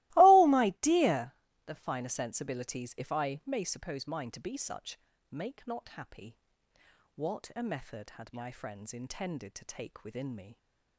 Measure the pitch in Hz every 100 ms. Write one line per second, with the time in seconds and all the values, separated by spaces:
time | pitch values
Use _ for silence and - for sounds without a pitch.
0 | _ - 381 381 320 262 214 - 294 349
1 | 262 135 120 _ _ _ - 151 - 131
2 | 123 - 120 - 143 127 123 127 123 -
3 | 127 151 143 143 - 262 175 - - 139
4 | 147 151 120 - 170 269 - - - -
5 | _ _ _ 139 208 - - 233 - -
6 | 131 - - _ _ _ _ _ _ _
7 | _ - 156 208 - - 240 143 - 110
8 | 107 - 113 120 123 120 117 101 104 120
9 | 127 - 185 151 98 - - - 120 -
10 | 107 120 135 110 95 - _ _ _